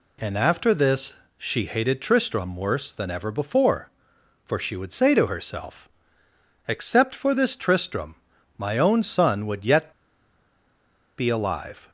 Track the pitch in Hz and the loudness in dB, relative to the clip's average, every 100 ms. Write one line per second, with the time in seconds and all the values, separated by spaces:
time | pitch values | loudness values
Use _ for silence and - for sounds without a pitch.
0 | _ _ 107 98 131 170 240 175 139 131 | _ _ -6 0 2 2 0 2 2 2
1 | - - _ _ - 120 92 113 113 131 | -4 -14 _ _ -4 -4 -2 -2 -2 -2
2 | - 233 - 104 90 90 98 131 - - | 2 2 2 -4 -4 -4 -2 -2 -4 -8
3 | 92 87 104 113 139 262 262 101 - _ | -6 -4 -4 -6 0 4 4 2 -6 _
4 | _ _ _ _ - 107 - 95 95 - | _ _ _ _ -6 -4 -4 -6 -6 2
5 | 262 277 110 87 - 80 - - - _ | 4 4 2 -2 -6 -8 -10 -16 -20 _
6 | _ _ _ _ _ _ - 113 - 233 | _ _ _ _ _ _ -6 -4 2 2
7 | 262 - 277 262 262 - - 180 - 98 | 2 0 -2 0 0 -2 0 0 0 -8
8 | 78 82 _ _ _ - 101 113 170 226 | -8 -16 _ _ _ -8 -2 2 4 2
9 | 208 - 160 101 104 101 104 151 - _ | 0 2 2 2 -2 -4 4 2 2 _
10 | _ _ _ _ _ _ _ _ _ _ | _ _ _ _ _ _ _ _ _ _
11 | _ - 120 113 101 80 - - - | _ -2 0 0 0 -2 -8 -16 -20